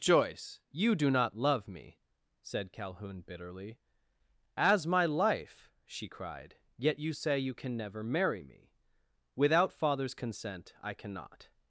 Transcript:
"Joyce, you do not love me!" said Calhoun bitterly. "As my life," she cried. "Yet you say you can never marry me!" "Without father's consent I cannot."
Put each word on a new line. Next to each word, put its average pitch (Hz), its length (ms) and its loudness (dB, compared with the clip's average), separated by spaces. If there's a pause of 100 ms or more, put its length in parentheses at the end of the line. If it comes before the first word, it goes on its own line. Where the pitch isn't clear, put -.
"Joyce, 123 600 2 (100)
you 208 240 2
do 143 160 4
not 123 260 2
love 123 300 0
me!" 76 320 -14 (420)
said 101 320 -6
Calhoun 95 480 -10
bitterly. 90 560 -12 (800)
"As 165 300 4
my 180 180 2
life," 156 680 0 (140)
she - 240 -10
cried. 78 460 -10 (200)
"Yet 143 220 0
you 151 160 -2
say 143 240 0
you 131 160 -2
can 123 240 -4
never 107 260 -6
marry 131 380 0
me!" 55 320 -20 (600)
"Without 156 360 4
father's 139 440 0
consent 107 680 -6
I 104 140 -6
cannot." - 560 -10 (180)